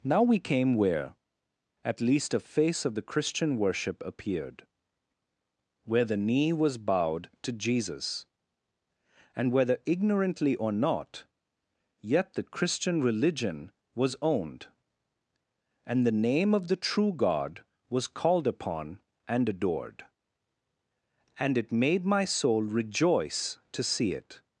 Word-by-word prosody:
Now 150 +12 +4
we 235 -3 +5
came 130 -6 +2
where, 105 -4 +1 0.7
at - - -3
least, 135 +5 +2
a - - +3
face 160 +1 0
of 130 -6 -1
the 110 - -4
Christian 150 -1 -1
worship 100 -5 -1
appeared; - - -7 1.2
where 120 +2 +3
the 110 -2 -2
knee 125 +10 +2
was 155 -6 +1
bowed 90 -5 -1
to 130 - -3
Jesus: 115 -2 -2 1.1
and 120 +2 0
whether 125 -1 +3
ignorantly 180 -5 +1
or 110 -1 -2
not, 105 - -2 0.8
yet 175 - +1
the - - -3
Christian 175 -1 -1
religion 115 - 0 0.2
was 130 +2 0
owned, 85 - -1 1.2
and 125 +1 +1
the 115 -3 +3
name 155 - +3
of 195 -4 -1
the 190 +1 0
true 210 -1 +2
God 165 - -1 0.2
was 125 0 -1
called 170 0 +1
upon 80 +4 -5 0.3
and 120 +1 +1
adored; 100 -4 -3 1.3
and 135 -3 +1
it 115 -1 -6
made 145 +11 +2
my 200 -1 +3
soul 110 - +2
rejoice 110 - 0
to - - -4
see - - +1
it. - - -12
125 Hz, 125 wpm, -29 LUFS, 110-165 Hz, 1.3 s, we